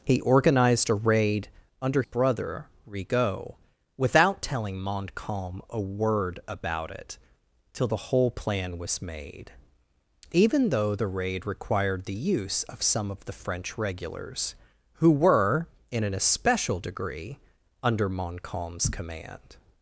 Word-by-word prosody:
He 130 -2 +3
organized 125 -3 +5
a 115 - +4
raid 105 -1 +2 0.3
under 135 +1 +2
brother, 125 0 -1 0.2
Rigaud, 100 +2 -2 0.4
without 160 +9 +5
telling 105 -9 -4
Montcalm 95 -1 -6
a 115 - -6
word 100 -2 -1
about 80 -1 -5
it - - -12 0.6
till - - -1
the - - -1
whole 125 -1 +2
plan 95 -6 -4
was 85 0 -3
made, 80 -6 -12 0.8
even 225 - +5
though 105 - +1
the 110 +2 -2
raid 95 -1 -4
required 100 -2 -2
the 100 - -6
use 100 - -1
of - - -9
some 105 -3 +2
of 100 - -12
the - - -9
French 90 +1 -7
regulars, 100 -5 -5 0.4
who 165 +1 +8
were, 160 0 +4 0.2
in 115 -3 -2
an 100 -2 -1
especial 95 -2 +3
degree, - - -8 0.4
under 110 -4 +1
Montcalm's 85 -2 -4
command. 80 -1 -11
105 Hz, 125 wpm, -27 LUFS, 95-125 Hz, 0.8 s, who